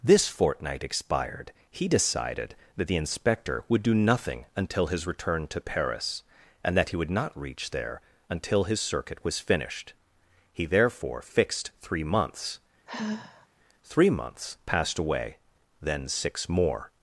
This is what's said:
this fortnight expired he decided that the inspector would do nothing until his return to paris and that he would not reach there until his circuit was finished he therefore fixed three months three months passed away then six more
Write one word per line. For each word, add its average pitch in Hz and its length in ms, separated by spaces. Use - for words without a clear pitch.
this 185 240
fortnight 71 560
expired - 680
he 185 200
decided - 680
that 90 100
the 92 80
inspector 78 720
would 113 160
do 113 100
nothing 107 520
until 92 320
his 85 180
return 82 440
to 87 100
paris - 640
and 92 140
that - 140
he 92 60
would 82 140
not 110 260
reach 69 340
there 60 300
until 95 360
his 107 140
circuit - 460
was 82 140
finished - 560
he 85 140
therefore 90 560
fixed - 480
three 82 220
months - 560
three 185 260
months - 560
passed - 320
away 69 380
then 71 280
six - 400
more 85 420